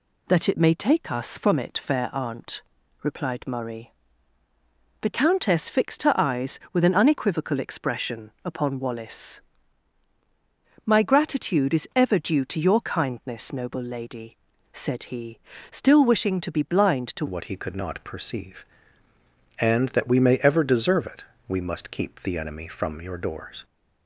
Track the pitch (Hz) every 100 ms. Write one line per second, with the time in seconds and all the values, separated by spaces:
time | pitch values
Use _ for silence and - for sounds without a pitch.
0 | _ _ - 175 - 160 165 160 214 330
1 | - 120 - - 214 151 117 - - 131
2 | 123 135 123 117 - - _ _ _ _
3 | 151 - 139 123 - 123 113 113 117 _
4 | _ _ _ _ _ _ _ _ _ _
5 | - - 294 381 - 165 - - - -
6 | 302 - 151 123 135 - - 180 175 180
7 | 247 302 214 160 - 135 - - 143 117
8 | - 113 107 _ 180 - 143 135 131 120
9 | 110 - - - _ _ _ _ _ _
10 | _ _ _ _ _ _ _ - - 214
11 | 196 277 302 269 - 165 135 156 - 254
12 | 254 190 - 151 131 160 170 220 - 170
13 | 135 123 - 117 - 135 123 131 123 120
14 | 117 117 113 _ _ _ _ - - 123
15 | - 123 117 113 _ - - - 254 294
16 | 247 233 196 185 190 156 143 180 202 135
17 | 123 - 143 90 - 95 - 92 90 -
18 | - 95 - 110 90 - - _ _ _
19 | _ _ _ _ _ - 113 117 131 -
20 | - 127 127 127 139 160 135 123 113 185
21 | - - - _ - 92 87 85 - -
22 | 92 - - 85 78 76 80 - 85 78
23 | 90 87 90 80 - - - _ _ _